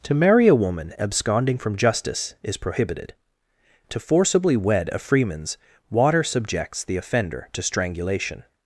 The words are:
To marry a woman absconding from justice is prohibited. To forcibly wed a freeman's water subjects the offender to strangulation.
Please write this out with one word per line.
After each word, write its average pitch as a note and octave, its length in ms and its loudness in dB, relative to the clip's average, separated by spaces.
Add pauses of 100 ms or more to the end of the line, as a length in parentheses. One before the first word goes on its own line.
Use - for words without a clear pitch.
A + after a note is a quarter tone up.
To - 100 -2
marry G3+ 340 6
a F3 80 8
woman F2+ 420 -2
absconding A2+ 600 0
from G#2+ 180 -4
justice - 680 -2
is - 140 -6
prohibited. - 560 -4 (760)
To - 100 -6
forcibly F3 580 2
wed F#2+ 340 0
a - 80 -6
freeman's F#2 580 -2 (320)
water D3 340 2
subjects G#2 600 -4
the F#2 140 -4
offender F2+ 560 -4
to - 80 -6
strangulation. F2+ 800 -4 (220)